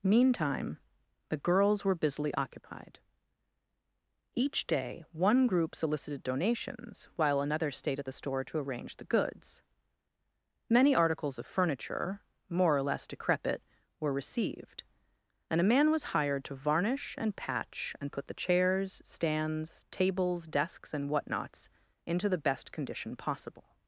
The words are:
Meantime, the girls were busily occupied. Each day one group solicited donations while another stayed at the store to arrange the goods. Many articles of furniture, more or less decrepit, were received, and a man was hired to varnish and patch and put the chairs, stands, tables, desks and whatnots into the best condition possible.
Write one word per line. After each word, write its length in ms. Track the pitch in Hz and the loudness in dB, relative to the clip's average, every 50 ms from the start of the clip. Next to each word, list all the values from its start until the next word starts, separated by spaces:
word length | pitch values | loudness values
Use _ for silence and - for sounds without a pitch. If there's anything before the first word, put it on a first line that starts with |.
| - | 4
Meantime, 760 | 185 208 233 254 262 240 - 160 143 135 131 127 123 156 - _ _ _ _ _ _ _ _ _ _ | 6 6 6 6 6 4 4 2 0 0 -2 -2 -4 -6 -8 _ _ _ _ _ _ _ _ _ _
the 80 | 156 | -6
girls 480 | 143 - 175 175 190 202 202 208 202 - | -2 2 2 4 6 6 4 2 2 2
were 80 | 196 190 | 0 0
busily 400 | 165 - 147 - - 151 147 - | 2 0 -2 0 0 -2 -2 0
occupied. 640 | 143 135 - - - - - - - - - - - _ _ _ _ _ _ _ _ _ _ _ _ _ _ _ _ _ _ _ _ _ _ _ _ _ _ _ | -2 -2 -4 -6 -16 -14 -14 -14 -14 -14 -16 -20 -20 _ _ _ _ _ _ _ _ _ _ _ _ _ _ _ _ _ _ _ _ _ _ _ _ _ _ _
Each 320 | 226 254 285 - - - | -2 -2 0 -2 -4 -2
day 380 | - 165 135 127 120 - - 156 _ | 0 0 0 0 -4 -8 -12 -14 _
one 340 | - 156 175 202 233 262 262 | -4 2 2 4 6 4 4
group 300 | 233 190 175 165 165 - | 4 4 2 2 0 -2
solicited 480 | - - 147 151 151 - - 147 139 - | -4 -2 -2 -2 -4 -4 -6 -8 -4 -2
donations 840 | 127 127 135 170 220 240 - - - - - - - - - - - _ | -2 -2 0 0 0 0 -2 -4 -8 -8 -10 -12 -12 -12 -14 -14 -12 _
while 220 | - 156 147 143 139 | 0 2 2 2 2
another 300 | 143 147 151 156 160 147 | 2 0 0 0 -2 -2
stayed 300 | - - - - 135 143 | -4 -4 -4 -2 -2 -2
at 80 | 135 | -4
the 80 | 131 127 | -6 -8
store 320 | - - 139 135 135 131 | -6 -6 -4 -2 -2 -4
to 140 | - - 156 | -2 -4 -4
arrange 360 | 135 139 123 123 - - - | -4 -4 -6 -6 -8 -12 -12
the 160 | - - _ | -14 -4 _
goods. 500 | - 214 147 - - - - - - - _ _ _ _ _ _ _ _ _ _ _ _ _ _ _ _ _ _ _ _ _ _ | 2 2 2 0 -4 -10 -16 -18 -18 -20 _ _ _ _ _ _ _ _ _ _ _ _ _ _ _ _ _ _ _ _ _ _
Many 260 | 220 240 262 294 269 | 4 6 6 6 6
articles 420 | - 165 165 160 - - 143 131 | 4 4 2 0 0 -2 -4 -4
of 80 | - - | -6 -12
furniture, 760 | - - - 180 170 139 - - - - - 82 185 202 - _ _ _ _ _ | -4 0 2 2 2 0 -2 -6 -6 -4 -4 -2 -4 -4 -8 _ _ _ _ _
more 300 | _ 170 180 185 165 147 | _ 0 2 4 4 4
or 60 | 139 135 | 2 2
less 260 | 143 139 143 - - | 0 -2 -4 -6 -12
decrepit, 520 | 143 _ - - 156 - - 131 - - _ _ _ _ _ _ _ _ | -12 _ 0 0 0 0 0 -2 -2 -2 _ _ _ _ _ _ _ _
were 140 | 156 147 135 | -2 -2 -2
received, 720 | 139 135 - - 233 220 143 - - - _ - - - _ _ _ _ _ _ _ _ _ _ _ _ _ | -2 -4 -2 -2 -2 -2 -2 -2 -8 -12 _ -16 -16 -16 _ _ _ _ _ _ _ _ _ _ _ _ _
and 80 | 165 170 | 2 4
a 100 | 180 202 | 4 6
man 220 | 233 269 302 311 | 6 6 6 4
was 240 | 311 302 - - - | 4 2 -2 0 0
hired 300 | 160 147 143 143 139 - | 2 2 2 0 -2 -2
to 100 | - 139 | -6 -10
varnish 600 | 131 139 147 151 165 190 220 269 277 - - - | -2 0 2 2 4 2 0 -2 -2 -4 -10 -6
and 180 | - - 220 - | -2 -2 -2 -2
patch 580 | - - - 127 117 - _ - - - - - - | -4 -6 -4 -4 -4 -4 _ -10 -10 -10 -10 -8 -6
and 140 | 143 143 - | -8 -4 -4
put 140 | - - | -6 -6
the 120 | - 165 - | -6 -8 -6
chairs, 640 | - - 180 180 180 185 185 190 196 190 - - - | 0 2 4 4 4 4 2 0 -2 -4 -8 -14 -16
stands, 800 | - - - - 156 151 156 156 156 156 156 156 - - - _ _ | -18 -4 -2 0 0 2 0 0 0 -2 -2 -4 -6 -10 -20 _ _
tables, 560 | - - 190 190 180 185 180 180 180 175 165 | 0 2 2 2 2 2 0 0 0 -2 -6
desks 460 | 160 147 143 151 175 - - - - - | -2 0 0 0 0 -4 -16 -10 -6 -4
and 160 | 143 143 143 | -4 -2 0
whatnots 600 | 147 147 - - 110 101 107 - - - - - _ _ _ _ _ _ _ | 0 -2 0 0 -4 -4 -4 -6 -10 -14 -16 -16 _ _ _ _ _ _ _
into 240 | 160 170 175 190 202 | -4 -2 0 2 0
the 80 | 185 | 0
best 340 | 160 - 143 135 - - - | 2 0 -2 -2 -2 -6 -10
condition 460 | - - 143 117 92 - - 110 123 | -6 -6 -6 -6 -6 -8 -8 -8 -8
possible. 580 | - - 156 139 - - - - - _ _ _ _ _ | -6 -4 -4 -4 -4 -8 -14 -16 -16 _ _ _ _ _